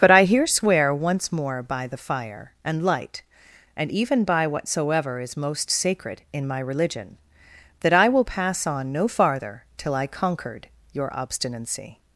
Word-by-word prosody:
But 185 - +10
I 190 +1 +12
here 245 - +4
swear 165 - +5
once 175 +5 -1
more 140 -6 -3
by 130 +1 -5
the 130 +1 -9
fire 115 -5 -7
and 160 +1 -2
light, 185 -3 -1 0.6
and 155 - -3
even 240 +3 +1
by 165 -5 +2
whatsoever 150 -3 -1
is 125 0 -9
most 150 0 -3
sacred 185 0 0
in 145 -1 -5
my 130 -1 -4
religion, 135 - -4 0.6
that 165 - +3
I 180 +5 +9
will 260 +2 +5
pass 185 -7 -2
on 135 -3 -3
no 190 +10 +1
farther 135 - 0
till 145 -2 -3
I 135 +1 -1
conquered 140 - -5 0.3
your 140 0 -4
obstinacy. 120 -2 -5
150 Hz, 165 wpm, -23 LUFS, 130-185 Hz, 0.6 s, I